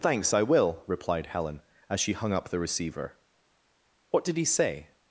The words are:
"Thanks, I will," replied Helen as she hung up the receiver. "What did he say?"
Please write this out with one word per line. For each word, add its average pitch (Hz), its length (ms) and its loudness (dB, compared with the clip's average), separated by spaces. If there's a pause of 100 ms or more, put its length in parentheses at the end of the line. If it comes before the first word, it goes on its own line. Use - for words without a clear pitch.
"Thanks, 135 320 2
I 104 80 6
will," 110 460 4
replied 87 400 -2
Helen 78 340 -6 (260)
as 98 120 -2
she - 140 0
hung 104 200 -2
up 92 160 -2
the 90 80 -2
receiver. 82 600 -4 (920)
"What - 140 2
did 175 120 -2
he 165 100 0
say?" 80 420 0 (220)